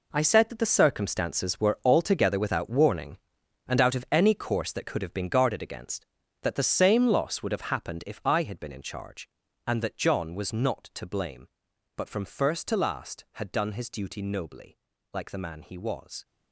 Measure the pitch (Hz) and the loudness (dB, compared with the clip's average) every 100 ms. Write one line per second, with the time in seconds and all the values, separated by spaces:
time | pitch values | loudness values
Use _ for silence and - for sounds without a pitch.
0 | _ 151 156 220 226 226 226 - 156 - | _ -2 6 6 4 0 0 6 4 4
1 | 101 - 85 - 92 - 104 - 127 147 | -4 0 -2 -2 -4 2 0 2 4 4
2 | - 180 101 98 104 85 - 123 151 85 | 4 4 4 2 0 0 0 4 4 4
3 | 73 85 _ _ _ _ - 123 127 127 | -6 -14 _ _ _ _ -2 2 2 2
4 | - 156 208 208 - 95 82 - - 104 | 0 4 4 2 -2 -2 -2 -6 -6 -6
5 | 92 98 90 127 127 95 80 62 60 - | -4 -4 0 2 2 0 -8 -10 -10 -14
6 | _ _ _ _ 123 127 131 - 185 233 | _ _ _ _ -4 -2 -2 4 4 6
7 | 247 151 76 - 101 101 - 131 - 85 | 4 2 0 -6 -4 -4 -4 -6 -4 -8
8 | - 107 135 160 127 92 73 67 - - | -10 -6 -2 0 -2 -8 -10 -10 -10 -10
9 | 50 - - _ _ _ - 117 107 - | -12 -16 -18 _ _ _ -4 -2 -2 0
10 | 160 123 80 87 101 110 131 - - - | 0 2 0 -4 -4 0 0 0 -10 -12
11 | 87 101 85 62 - _ _ _ _ - | -4 -4 -4 -6 -18 _ _ _ _ -8
12 | 98 107 98 - 139 165 - 214 131 69 | -6 -4 -6 0 0 0 -4 -2 0 -4
13 | - - _ - 104 117 104 104 120 - | -10 -16 _ -10 -6 -2 -4 -4 -8 -6
14 | 95 - 101 101 80 64 50 _ _ _ | -6 -6 -4 -4 -6 -12 -20 _ _ _
15 | _ 98 - 95 87 78 - 90 107 78 | _ -8 -6 -6 -6 -8 -12 -8 -6 -6
16 | - - _ _ _ | -10 -16 _ _ _